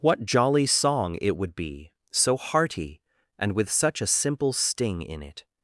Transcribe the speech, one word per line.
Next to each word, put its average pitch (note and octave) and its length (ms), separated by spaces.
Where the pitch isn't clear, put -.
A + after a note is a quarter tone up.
What D3 240
jolly C3+ 420
song B2+ 540
it G2 160
would F2+ 180
be D2+ 380
so - 280
hearty, F#2+ 640
and G2+ 160
with G#2 160
such - 300
a G#2+ 80
simple C#3+ 460
sting G2 480
in D#2 200
it! C#2+ 220